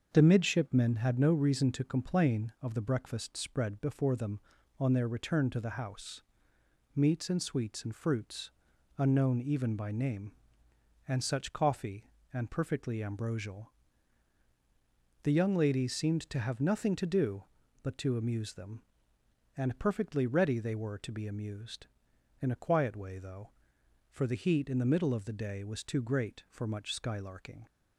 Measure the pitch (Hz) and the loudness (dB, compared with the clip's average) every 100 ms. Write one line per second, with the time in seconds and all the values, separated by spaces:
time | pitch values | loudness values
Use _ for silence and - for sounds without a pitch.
0 | _ 160 156 196 165 175 147 127 117 117 | _ 8 10 8 6 0 4 4 4 2
1 | 127 123 143 165 143 131 135 - 127 131 | 0 4 4 4 2 4 2 0 -2 -2
2 | - 185 151 110 113 - 127 117 104 131 | 0 4 4 2 -2 -6 -6 -4 -2 -2
3 | - 113 - - - - 110 104 143 - | -2 -8 -8 -10 -6 -4 -4 -4 -8 -2
4 | 139 123 110 104 _ _ _ _ 135 127 | 0 0 -2 -6 _ _ _ _ 2 4
5 | 120 117 - 160 131 120 110 107 107 - | 2 -4 0 2 2 0 -4 -6 -8 -10
6 | - - _ _ _ _ _ _ _ 143 | -14 -16 _ _ _ _ _ _ _ 2
7 | 143 160 - 180 - 135 110 - 117 - | 2 2 -2 -4 -2 -4 -4 -6 -10 -4
8 | 165 123 - - - _ _ _ _ - | 0 0 -2 -12 -14 _ _ _ _ 0
9 | 135 135 135 120 131 147 123 107 104 110 | 4 4 4 2 0 -2 0 -2 -4 -2
10 | 135 101 104 - _ _ _ _ _ _ | -2 -4 -10 -16 _ _ _ _ _ _
11 | - 131 - 135 - - 151 127 110 101 | -4 -2 -2 -4 -6 0 0 0 -8 -10
12 | - _ _ 127 117 - 160 139 - 113 | -16 _ _ -6 -4 -4 -2 -4 -4 -4
13 | 104 101 113 113 104 95 110 _ _ _ | -4 -4 -4 -4 -6 -12 -16 _ _ _
14 | _ _ _ _ _ _ _ _ _ _ | _ _ _ _ _ _ _ _ _ _
15 | _ _ 151 151 190 185 147 131 127 - | _ _ 2 2 4 4 4 4 0 0
16 | 156 165 - 135 113 120 151 214 220 180 | 0 0 -2 -4 -4 0 0 2 0 0
17 | 175 185 127 98 - _ _ _ 139 - | 0 2 0 -2 -12 _ _ _ -8 -2
18 | 139 120 117 117 107 - 95 113 _ _ | -2 0 0 -2 -4 -10 -14 -14 _ _
19 | _ _ _ _ _ - 131 123 208 196 | _ _ _ _ _ -4 -4 0 -2 0
20 | 202 143 127 143 180 117 113 110 110 101 | -2 0 2 2 2 0 -2 -4 -6 -8
21 | - 107 104 101 104 101 113 - - _ | -8 -8 -6 -6 -8 -10 -12 -16 -18 _
22 | _ _ _ _ 131 120 - 165 127 104 | _ _ _ _ -4 -2 2 2 2 -4
23 | 95 95 95 95 104 _ _ _ _ _ | -10 -10 -12 -14 -16 _ _ _ _ _
24 | _ - 127 117 185 156 139 127 123 170 | _ -4 -2 0 2 2 2 0 2 2
25 | 165 117 104 107 104 101 101 110 - 147 | 2 -2 -4 -6 -6 -6 -8 -10 -4 -4
26 | 117 135 107 - _ - 113 107 - - | 0 -2 -2 -8 _ -6 -4 -4 -6 -8
27 | 123 104 95 92 - 98 113 _ _ | -6 -6 -8 -14 -16 -18 -20 _ _